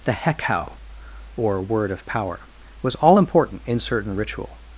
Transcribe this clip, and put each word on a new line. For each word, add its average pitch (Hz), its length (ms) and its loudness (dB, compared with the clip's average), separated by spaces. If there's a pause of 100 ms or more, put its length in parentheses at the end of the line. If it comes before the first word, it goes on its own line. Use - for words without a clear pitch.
The 127 100 0
'hekau', - 640 -2 (580)
or 101 260 0
word 104 300 0
of - 160 -6
power, 98 400 -6 (340)
was 127 140 -2
all 175 240 8
important 165 500 4
in 120 140 0
certain 104 340 -2
ritual. - 460 -6 (160)